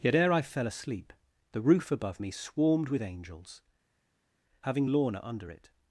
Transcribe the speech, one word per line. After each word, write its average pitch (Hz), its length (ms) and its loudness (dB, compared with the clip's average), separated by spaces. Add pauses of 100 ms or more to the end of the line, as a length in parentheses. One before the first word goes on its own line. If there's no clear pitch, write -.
Yet 123 140 2
ere 175 180 6
I 165 80 4
fell 131 260 -4
asleep - 460 -8 (380)
the 117 100 -4
roof 156 300 4
above 104 300 -4
me 101 120 -6
swarmed 160 580 0
with 135 120 -2
angels, 87 640 -12 (1000)
having 135 240 0
Lorna 131 380 0
under 101 280 -10
it. - 220 -18 (180)